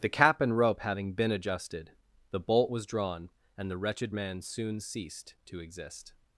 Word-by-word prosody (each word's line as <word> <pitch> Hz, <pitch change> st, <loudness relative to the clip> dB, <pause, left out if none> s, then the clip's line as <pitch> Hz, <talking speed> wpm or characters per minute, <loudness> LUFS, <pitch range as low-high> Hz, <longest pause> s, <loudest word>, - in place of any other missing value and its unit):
The -, -, +1 dB
cap 150 Hz, +2 st, +7 dB
and 120 Hz, -4 st, +3 dB
rope 115 Hz, -3 st, +5 dB
having 100 Hz, -2 st, -3 dB
been 110 Hz, +4 st, +2 dB
adjusted, 90 Hz, -5 st, -4 dB, 0.4 s
the 95 Hz, -, -2 dB
bolt 115 Hz, +8 st, +4 dB
was 115 Hz, -4 st, -4 dB
drawn, 90 Hz, -6 st, -4 dB, 0.3 s
and 100 Hz, -1 st, -6 dB
the 90 Hz, -, -5 dB
wretched 105 Hz, +3 st, -3 dB
man 95 Hz, -3 st, -5 dB
soon 110 Hz, 0 st, -5 dB
ceased 100 Hz, -, -9 dB
to 90 Hz, -, -11 dB
exist. 85 Hz, +2 st, -13 dB
100 Hz, 180 wpm, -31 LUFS, 90-115 Hz, 0.4 s, cap